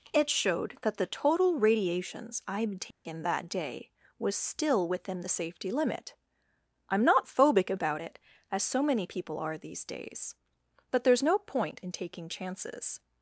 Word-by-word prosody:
It 300 -1 +4
showed 190 -12 +1
that 215 -1 -1
the 185 - +1
total 330 - +3
radiations 215 - +1
I'd 200 -1 -3
taken 160 0 -9
that 175 +1 -1
day - - -5 0.3
was - - 0
still 270 - +1
within 180 +1 -4
the 185 - -7
safety 180 +2 -2
limit. 305 +4 -2 0.8
I'm 195 +5 +3
not 265 - +7
phobic 265 -9 +5
about 155 -5 -1
it, 165 - -10 0.3
as 195 0 0
so 260 - +1
many 260 -10 +2
people 175 -3 -7
are 155 0 -4
these - - -8
days, - - -8 0.6
but 255 -1 +1
there's 250 -1 +7
no 340 +8 +5
point 270 - -3
in 180 -1 -9
taking 175 -1 -8
chances. 185 +2 -6
195 Hz, 160 wpm, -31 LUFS, 180-260 Hz, 0.8 s, not